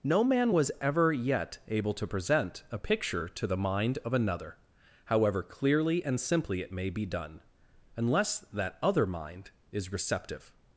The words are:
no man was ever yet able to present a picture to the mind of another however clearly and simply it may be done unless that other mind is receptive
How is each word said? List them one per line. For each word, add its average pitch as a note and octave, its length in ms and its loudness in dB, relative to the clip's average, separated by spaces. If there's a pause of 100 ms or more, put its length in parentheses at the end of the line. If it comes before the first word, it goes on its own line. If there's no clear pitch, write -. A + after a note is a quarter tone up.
no D#3+ 200 4
man B3 320 4
was D3 260 4
ever D#3+ 320 4
yet A#2+ 460 0 (100)
able G#2 240 0
to G2+ 160 -4
present G#2 640 0
a A2 60 -6
picture F#2+ 520 -2
to - 200 -6
the F#2 80 0
mind G2 420 0
of A#2 160 -2
another F2+ 440 -2 (480)
however G#2 360 4
clearly D#3 640 0
and C3 160 -2
simply G#2 420 0
it - 100 -8
may F#2 160 -4
be G2 160 -2
done E2 380 -8 (540)
unless C3 460 0
that G2+ 380 -6
other E3 260 2
mind F2 440 -8 (220)
is F#2+ 180 -4
receptive - 640 -6 (220)